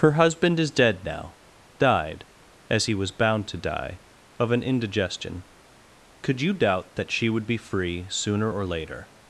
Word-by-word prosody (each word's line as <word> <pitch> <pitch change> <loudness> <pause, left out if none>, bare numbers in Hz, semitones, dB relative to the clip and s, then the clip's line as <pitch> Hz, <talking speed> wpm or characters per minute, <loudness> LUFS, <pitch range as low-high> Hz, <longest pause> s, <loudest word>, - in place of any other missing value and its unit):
"Her 155 -1 +7
husband 165 +1 +4
is 155 -3 +2
dead 115 -9 +4
now; - - -8 0.4
died, - - +2 0.5
as 110 0 +3
he 110 - 0
was 95 -1 -2
bound 110 -2 +1
to 90 - -8
die, - - -6 0.4
of 120 -1 +2
an 120 0 +2
indigestion; 115 -7 -2 0.8
could 135 -2 -1
you 180 +8 +2
doubt 90 - 0
that - - -5
she 115 - +2
would 110 -1 -1
be 115 0 -1
free 90 -4 -4
sooner 105 +3 0
or 100 -2 -3
later? 85 -4 -6
110 Hz, 170 wpm, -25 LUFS, 95-130 Hz, 0.8 s, Her